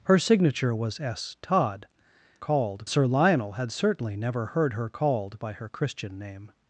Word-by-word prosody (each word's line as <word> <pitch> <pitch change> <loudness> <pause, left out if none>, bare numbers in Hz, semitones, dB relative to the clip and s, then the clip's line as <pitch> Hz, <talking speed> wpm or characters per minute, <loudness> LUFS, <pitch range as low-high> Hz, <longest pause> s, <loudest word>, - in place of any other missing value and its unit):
Her 190 0 +7
signature 155 - +3
was 110 -2 -4
S. - - -6
Todd; - - +1 0.5
called 115 -8 -1
Sir 145 -3 +3
Lionel 130 - +4
had 125 -2 -5
certainly 120 - -1
never 120 +1 -3
heard 155 -5 0
her 115 0 -5
called 115 -9 -1
by 110 -2 -7
her 110 +1 -11
Christian 110 -6 -6
name. 100 +1 -14
120 Hz, 160 wpm, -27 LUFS, 105-150 Hz, 0.5 s, Her